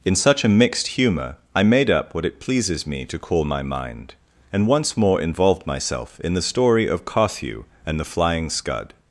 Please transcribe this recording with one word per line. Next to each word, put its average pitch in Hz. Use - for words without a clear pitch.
In 98
such 143
a 117
mixed 113
humour, 78
I 98
made 117
up -
what 80
it -
pleases 95
me 69
to 80
call 82
my 71
mind, 65
and 101
once 143
more 98
involved 90
myself 67
in 85
the 90
story 117
of 85
Carthew 65
and 78
the 76
Flying 82
Scud. 60